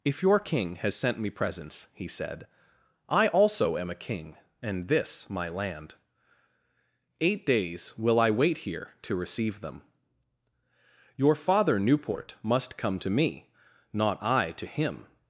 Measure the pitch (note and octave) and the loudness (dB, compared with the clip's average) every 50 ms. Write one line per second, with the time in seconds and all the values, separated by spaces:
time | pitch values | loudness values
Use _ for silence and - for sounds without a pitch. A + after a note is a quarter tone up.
0 | _ D3 C#3 - F#3 F#3 G3+ G3+ G3+ - E3 B2+ F#2+ E2+ F2 - - G#2 - - | _ -2 -2 2 4 4 4 4 2 0 -2 0 0 -2 -4 -2 -2 -2 -2 0
1 | - B2 - - A2 G2+ - - - F#2 E2 F2 D2+ D2+ - - - _ _ - | -2 -2 -2 -2 -4 -6 -2 -2 -4 -4 -4 -6 -12 -12 -14 -14 -16 _ _ -10
2 | F#2+ F2 - - E2 D#2+ D#2 D#2 - _ _ _ _ _ _ _ _ _ _ _ | -10 -8 -6 -6 -6 -8 -8 -12 -14 _ _ _ _ _ _ _ _ _ _ _
3 | _ - D3+ F3+ A3 - - F#3 G#3 G#3+ G#3+ - - E2 E2 D2+ F2+ F2 F2 - | _ -2 0 2 2 2 6 4 4 4 4 2 0 0 0 -2 -4 -4 -6 -8
4 | - - A#2 E2+ D#2 D#2 D#2+ - _ _ _ _ - G#2+ G2 F2+ F2 F#2 D3+ D3 | -6 -6 -6 -6 -6 -12 -16 -20 _ _ _ _ -6 -6 -4 -4 -2 0 0 0
5 | - - - - - - G2+ F2+ F2 E2+ E2+ F#2+ G2+ G2 E2+ D2+ D#2 D#2+ - _ | 0 -2 -8 -12 -10 -6 -6 -4 -4 -4 -4 -4 -4 -4 -6 -8 -12 -16 -18 _
6 | _ _ _ _ _ _ _ _ _ _ _ _ _ _ _ _ _ _ _ _ | _ _ _ _ _ _ _ _ _ _ _ _ _ _ _ _ _ _ _ _
7 | _ _ _ _ D#3 F3 G#3 - _ - B2+ A2 F#2 E2+ E2+ F2 - - - - | _ _ _ _ -2 -2 -2 0 _ 2 2 2 2 -2 -6 -10 -12 -12 -10 -2
8 | A2+ A#2 A#2 A#2 A2+ A2+ G#2+ A2 C#3+ F3+ D#3 - - G#2 E2 - - - _ _ | 2 2 4 4 4 4 4 4 2 2 0 -2 -6 -8 -6 -8 -10 -14 _ _
9 | - - G#2+ F2+ F2 - - - A2+ G#2+ G2 G2+ - D2+ B1+ C#2+ - _ _ _ | -6 -4 -4 -2 -2 -4 -4 -2 -2 -4 -4 -6 -12 -12 -12 -14 -20 _ _ _
10 | _ _ _ _ _ _ _ _ _ _ _ _ _ _ _ _ _ _ _ _ | _ _ _ _ _ _ _ _ _ _ _ _ _ _ _ _ _ _ _ _
11 | _ _ _ - C3+ D3 D#3 D3 - - F#3 G#3 G#3 F3 A#2+ G2 G2 A2+ C#3+ D3 | _ _ _ 4 4 4 4 4 2 4 4 4 4 4 4 4 6 4 4 4
12 | - A#2+ G2+ - - - - _ - G#2+ A#2+ C3 - - - - - G#2 F#2+ F2+ | 2 -4 -4 -4 -6 -14 -18 _ 0 2 2 2 2 -2 -8 -4 -2 -2 -2 -2
13 | - G2 G2 C3 D#3+ A2+ D2 C2 - _ _ _ _ _ _ _ _ _ - G#2 | -2 0 2 2 2 2 0 -6 -18 _ _ _ _ _ _ _ _ _ -2 0
14 | A2 G#2+ F#2 - - A2 B2+ B2+ F#2+ E2 E2 - F2 - - - D#3 B2 D#2 A1+ | 2 2 0 0 0 2 2 2 2 0 -4 -8 -10 -8 -4 -2 -2 -2 -4 -8
15 | - - _ _ _ | -14 -20 _ _ _